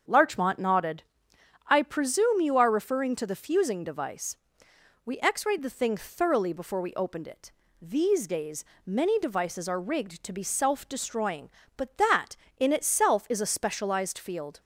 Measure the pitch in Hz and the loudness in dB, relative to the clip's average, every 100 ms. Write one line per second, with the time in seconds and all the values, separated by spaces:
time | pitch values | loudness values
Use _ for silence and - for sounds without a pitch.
0 | - 240 311 - 185 190 190 185 170 160 | 4 4 4 2 0 0 2 2 2 -8
1 | _ _ _ _ _ _ - 294 294 - | _ _ _ _ _ _ 2 4 4 -2
2 | 269 262 466 415 302 262 240 214 - 262 | 0 2 4 4 4 6 6 4 0 -2
3 | 269 247 208 190 - 349 330 185 160 147 | -2 -2 -4 -6 0 0 0 -2 -6 -6
4 | 135 - - - _ _ _ _ _ _ | -6 -6 -10 -12 _ _ _ _ _ _
5 | - 262 349 370 427 403 262 - 240 208 | -10 0 0 0 -2 -2 -4 -2 -2 -2
6 | - - 339 254 185 160 175 190 180 - | -8 -2 2 2 0 -4 -6 -4 -4 -4
7 | 185 165 151 - - _ _ _ 165 254 | -4 -6 -12 -16 -20 _ _ _ -6 0
8 | 370 392 180 170 151 151 - _ - 208 | 2 2 0 -4 -4 -10 -14 _ -4 0
9 | 359 440 339 190 180 185 175 180 180 311 | 2 2 0 -2 -2 -4 -4 -4 -2 -4
10 | 196 165 - 190 190 - 269 285 - 262 | -4 -12 -10 -8 -6 0 0 0 -6 -8
11 | - 226 208 156 127 _ _ - 247 - | -6 -4 -4 -4 -12 _ _ -10 -10 0
12 | 427 226 - - _ _ 262 302 - - | 4 4 0 -18 _ _ 2 2 0 2
13 | 427 214 - 208 208 - 208 - 202 190 | 4 4 0 -4 -2 -2 -2 -2 -2 -2
14 | 190 - - 175 147 - | -2 -8 -8 -8 -8 -14